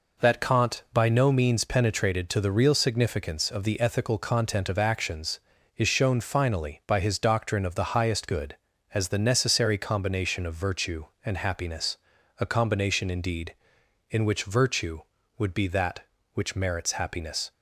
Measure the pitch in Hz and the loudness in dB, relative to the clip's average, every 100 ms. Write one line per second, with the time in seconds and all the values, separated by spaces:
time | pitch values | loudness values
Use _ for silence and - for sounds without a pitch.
0 | _ _ 120 117 - 127 120 - _ 117 | _ _ 2 2 2 4 4 -2 _ 2
1 | 113 117 139 131 123 113 - 127 117 - | 4 4 4 4 2 0 0 2 2 2
2 | 101 90 87 110 101 101 139 143 135 117 | 0 0 -2 0 2 4 4 4 0 2
3 | 117 104 - 78 - 104 101 104 117 - | 0 0 -6 -6 -4 -2 -2 0 0 0
4 | - 110 - 120 113 104 92 95 107 113 | -2 -4 0 0 0 -2 -2 0 0 0
5 | - 78 80 - _ _ _ - 110 - | -6 -6 -8 -10 _ _ _ -2 0 2
6 | 131 123 - 139 135 95 73 76 - 104 | 2 2 0 0 2 0 -4 -10 0 2
7 | 101 95 113 110 - 107 92 85 95 120 | 2 2 2 2 0 -2 -2 -2 0 2
8 | 113 104 - 85 71 - _ _ _ 104 | 2 0 -2 -4 -4 -12 _ _ _ -4
9 | 90 101 110 127 117 - 113 104 - 104 | -2 0 2 2 2 2 2 0 0 -2
10 | 95 95 92 - 87 82 98 92 - 80 | 0 -2 -2 -4 -6 -4 -4 -2 -4 -6
11 | - _ - 95 101 92 87 80 - - | -10 _ -6 -4 -4 -4 -6 -6 -6 -8
12 | _ _ _ - 101 117 113 101 98 - | _ _ _ -8 -2 0 2 2 0 0
13 | 95 90 90 85 82 - _ _ _ _ | -2 -4 -4 -6 -8 -14 _ _ _ _
14 | _ 113 107 101 - 110 131 - 85 80 | _ 0 0 0 0 2 2 0 -6 -8
15 | - _ _ - 104 98 95 95 90 - | -16 _ _ -4 -2 0 0 0 0 -4
16 | _ _ _ - 98 95 92 85 - - | _ _ _ -6 -4 -2 -2 -2 -4 -4
17 | 85 87 80 - - _ | -4 -6 -8 -8 -10 _